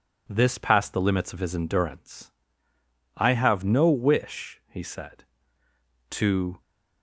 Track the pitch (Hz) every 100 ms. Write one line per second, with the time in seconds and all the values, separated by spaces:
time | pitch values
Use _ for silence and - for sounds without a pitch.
0 | _ _ - 104 123 - - 107 - 95
1 | 95 98 - 87 87 85 82 95 82 67
2 | - - - _ _ _ _ _ _ _
3 | _ - 110 123 123 98 98 123 165 135
4 | 127 139 - - - - _ 92 - -
5 | 73 - _ _ _ _ _ _ _ _
6 | _ - 107 95 92 90 _ _ _ _